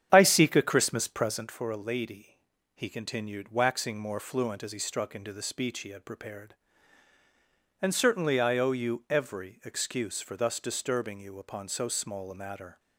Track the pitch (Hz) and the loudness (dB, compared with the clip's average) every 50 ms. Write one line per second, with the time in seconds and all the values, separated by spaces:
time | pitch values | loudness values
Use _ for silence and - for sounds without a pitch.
0 | _ _ - 190 196 - - - 160 147 - 160 - - - 131 - - - 117 | _ _ 10 10 10 10 8 6 6 8 8 4 4 6 4 4 4 4 0 -2
1 | - - _ - 120 107 - - 113 110 - - 123 113 110 104 101 113 120 123 | -4 -4 _ -2 -2 -2 -2 -6 -8 -12 -10 -8 -6 -6 -6 -6 -6 -4 -4 -4
2 | 117 107 104 101 110 - _ _ _ _ _ _ _ _ _ _ 139 131 - 120 | -4 -6 -8 -18 -20 -20 _ _ _ _ _ _ _ _ _ _ -10 -8 -6 -8
3 | 110 - - 113 107 104 101 101 98 - 107 120 123 127 - - - 127 107 107 | -8 -6 -6 -6 -6 -6 -8 -10 -10 -4 2 4 4 4 2 0 -6 -6 -6 -6
4 | 107 107 104 107 - - - 127 123 113 101 95 - 104 107 101 - - - 123 | -6 -6 -6 -6 -8 -4 -2 0 0 0 -2 -6 -10 -10 -8 -8 -8 -4 -2 -4
5 | 107 - - 107 101 107 98 104 - - - - 127 123 - - - 101 98 98 | -4 -4 -6 -12 -10 -10 -10 -8 -10 -10 -4 -2 -4 -4 -4 -6 -12 -12 -14 -14
6 | _ - 113 _ - 107 104 101 104 107 - _ _ _ _ _ _ _ _ - | _ -14 -12 _ -10 -12 -12 -14 -16 -18 -20 _ _ _ _ _ _ _ _ -20
7 | _ _ _ _ _ _ _ _ _ _ _ _ _ _ _ _ - 190 185 - | _ _ _ _ _ _ _ _ _ _ _ _ _ _ _ _ -2 0 2 4
8 | - 247 220 196 165 151 135 127 120 120 123 123 127 131 131 123 120 117 117 - | 4 4 4 4 2 2 4 4 4 4 4 4 2 2 2 0 0 -2 -2 -4
9 | _ _ 147 147 135 - 107 95 92 95 110 _ - 120 - - - - - 131 | _ _ 0 0 0 -2 -10 -10 -10 -12 -16 _ -16 -10 -6 -6 -6 -4 -2 -4
10 | 113 95 - - - - 101 95 120 117 - - - 123 - - - - 127 123 | -4 -4 -6 -10 -10 -10 -4 -2 0 0 0 -4 -6 -6 -6 -4 -2 -2 -2 -2
11 | 113 107 101 98 101 98 95 98 - - - 104 98 92 - - 123 120 - - | -2 -6 -10 -12 -14 -14 -14 -14 -14 -10 -10 -10 -8 -8 -6 -6 -4 -4 -4 -4
12 | - 113 101 98 95 95 92 95 98 98 101 98 95 90 - _ _ _ _ | -4 -6 -8 -10 -10 -10 -10 -10 -10 -10 -10 -10 -12 -18 -18 _ _ _ _